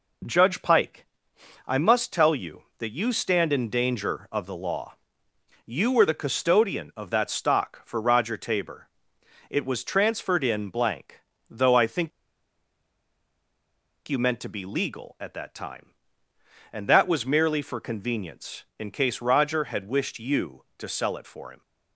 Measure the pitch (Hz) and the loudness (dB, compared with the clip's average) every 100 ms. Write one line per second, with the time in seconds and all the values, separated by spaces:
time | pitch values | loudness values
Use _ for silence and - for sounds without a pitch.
0 | _ _ 120 170 185 180 - 160 - - | _ _ -2 4 4 2 4 4 4 -10
1 | _ _ _ _ - - - 135 180 240 | _ _ _ _ -20 -18 -2 2 4 4
2 | - - 160 143 85 95 _ _ 113 123 | 2 2 4 2 -6 -12 _ _ -6 -2
3 | 233 226 - 175 165 139 117 120 123 120 | -2 -2 0 2 2 0 0 0 0 0
4 | 95 78 - 107 90 87 90 78 57 - | -4 -4 -4 -6 -6 -6 -4 -6 -8 -18
5 | _ _ _ _ _ _ - 127 233 254 | _ _ _ _ _ _ -10 -2 2 4
6 | 185 156 139 - 170 190 214 127 76 - | 4 4 -4 -2 4 4 4 -2 -6 -12
7 | 98 110 104 - 147 131 - - - 117 | -2 -2 0 -2 0 0 0 -12 -6 -2
8 | 113 120 113 107 - 107 90 71 - _ | 2 2 2 -8 -2 -4 -4 -14 -20 _
9 | _ _ _ - _ 143 120 123 - 190 | _ _ _ -20 _ -4 -2 -6 -2 2
10 | 214 226 - 175 131 107 101 117 117 78 | 2 0 -2 0 0 0 -4 -2 -2 -2
11 | - - _ _ _ 113 131 123 117 - | -12 -20 _ _ _ 0 4 6 4 0
12 | 165 _ _ _ _ _ _ _ _ _ | -6 _ _ _ _ _ _ _ _ _
13 | _ _ _ _ _ _ _ _ _ _ | _ _ _ _ _ _ _ _ _ _
14 | - 131 123 120 110 101 92 127 185 87 | -4 0 0 0 -6 -8 -6 -4 -6 -8
15 | 52 - 98 85 76 - 80 65 _ _ | -16 -12 -10 -10 -12 -10 -12 -12 _ _
16 | _ _ _ _ _ - - 110 101 165 | _ _ _ _ _ -20 -12 -8 4 4
17 | 180 156 117 151 160 151 139 120 - 110 | 6 0 2 2 2 0 -4 -8 -6 -6
18 | 107 113 90 65 - - _ _ 104 - | -4 -4 -6 -12 -14 -14 _ _ -10 -2
19 | 135 - 120 135 147 156 147 110 98 135 | -2 0 2 2 2 -2 -2 -6 -2 -2
20 | 135 - 120 139 82 65 _ _ 101 - | -2 -8 -2 -2 -2 -10 _ _ -10 -4
21 | 110 85 - 78 65 62 _ _ _ | -4 -4 -10 -16 -16 -18 _ _ _